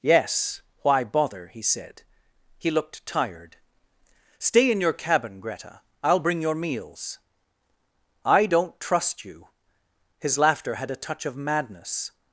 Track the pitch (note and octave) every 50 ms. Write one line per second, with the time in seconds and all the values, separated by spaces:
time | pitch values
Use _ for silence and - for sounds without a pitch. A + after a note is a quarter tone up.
0 | - C3+ E3 D#3 - - - - - - - - _ _ _ _ _ C#3+ C#3 C3+
1 | B2 G#2+ - D3+ D3+ C3+ G#2 F#2 F2 F2 - A2+ G#2 - - G#2+ E2 E2 - -
2 | _ _ _ _ _ _ _ _ _ _ - _ - E3+ D#3 D#3 D3+ - - -
3 | _ - - E3 C3 G#2 F2 E2 E2+ E2 - _ _ _ _ _ _ _ _ _
4 | _ _ _ _ _ _ _ _ - - - A3+ C4 C4 A3+ G3 F3+ E3 D3 -
5 | - E3 E3+ C#3+ A2+ G#2+ G2 G2 G2 A2 G2+ - - - - - _ _ _ _
6 | - D3 F3 F#3 D3 E3+ F3 E3 D#3 D#3 D#3 D#3+ E3+ E3 C3+ A2 F2+ D2+ D2 -
7 | - - - _ _ _ _ _ _ _ _ _ _ _ _ _ _ _ _ _
8 | _ _ _ _ _ A#2 D3+ F#3+ G#3+ G3 E3+ E3 F#3 E3+ - _ - - F3+ E3+
9 | - - - - - F#2+ E2 E2 - _ _ _ _ _ _ _ _ _ _ _
10 | _ _ _ _ - C#3+ B2 C#3 D3 D#3 D3+ - - B2+ A2+ G2 C3 B2 C3+ -
11 | - - D3+ - - D3+ B2 C3+ C#3+ D3 D3+ D3+ C#3+ A2 G2 E2+ E2+ - - -
12 | - - _ _ _ _